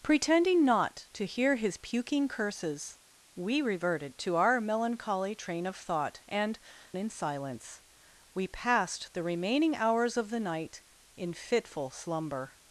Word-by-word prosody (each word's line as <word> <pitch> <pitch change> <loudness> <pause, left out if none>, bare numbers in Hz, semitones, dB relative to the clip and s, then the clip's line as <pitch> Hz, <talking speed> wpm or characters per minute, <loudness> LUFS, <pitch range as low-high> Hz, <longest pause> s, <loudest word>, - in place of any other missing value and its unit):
Pretending 325 +3 +6
not 235 -4 +3
to 205 -3 -4
hear 265 +8 +3
his 210 -7 -1
puking 280 +4 0
curses, 190 - -4 0.4
we 220 +12 0
reverted 175 - -1
to 180 -3 -1
our 235 +9 +6
melancholy 215 -3 -1
train 175 -3 -5
of 190 - -5
thought 160 -7 -3
and, 210 +2 -1 0.4
in 215 +4 -3
silence, 140 - -6 0.5
we 190 0 -2
passed 235 -3 +1
the 175 - -4
remaining 225 - +2
hours 230 +1 +3
of 235 -2 -1
the 235 -1 -2
night 160 -5 -5 0.4
in 175 -2 -6
fitful 160 - -2
slumber. 150 -5 -5
205 Hz, 135 wpm, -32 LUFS, 170-235 Hz, 0.5 s, Pretending